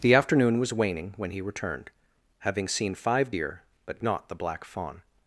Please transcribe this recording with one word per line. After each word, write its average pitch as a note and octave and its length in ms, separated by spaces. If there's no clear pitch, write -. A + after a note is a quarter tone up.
The B2 140
afternoon B2+ 440
was B2 140
waning G2 420
when G#2+ 140
he F#2+ 120
returned, F#2 500
having G2 280
seen F#2+ 280
five B2 360
deer E2 340
but - 180
not A2 260
the F#2 80
black E2+ 280
fawn. E2 380